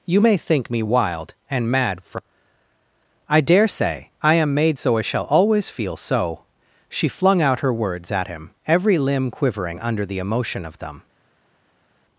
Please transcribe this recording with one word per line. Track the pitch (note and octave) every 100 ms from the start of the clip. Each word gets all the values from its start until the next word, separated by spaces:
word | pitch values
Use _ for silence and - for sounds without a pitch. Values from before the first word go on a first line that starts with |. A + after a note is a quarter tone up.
You | - F#3
may | A3+ G3+
think | - D3+ -
me | A#2
wild | G#2+ A#2+ G2 E2 D#2+ _ _
and | C3 A#2
mad. | C3 A#2 F#2
for | _ A2 _ _ _ _ _ _ _ _ _ _ -
I | D#3
dare | C#3 F#3 G#3+
say. | - F#2 D2 - _
I | D3+
am | E3 D3+
made | C#3 D#3+ C#3+
so. | C3+ A2+
I |
shall | - A2 F#2
always | D#3 G#3 G#3+ -
feel | - G2 E2+
so!" | - B2 F2+ D#2+ _ _ _ _ _
She | - D3+
flung | - F#3 F#3
out | D3 B2+
her | C3+
words | A2+ G#2 F2+ E2+
at | G2 F#2
him, | D#2+ D#2+ _ -
every | F3 G3+ E3+
limb | C3+ C#3 C3
quivering | - C3+ G#2+ F2 E2+
under | A#2+ G#2+ F#2+
the | F#2+
emotion | F#2+ A2+ A#2+ G2
of | D#2+ -
them. | D#2 D2 _ _ _ _ _ _ _ _ _ _ _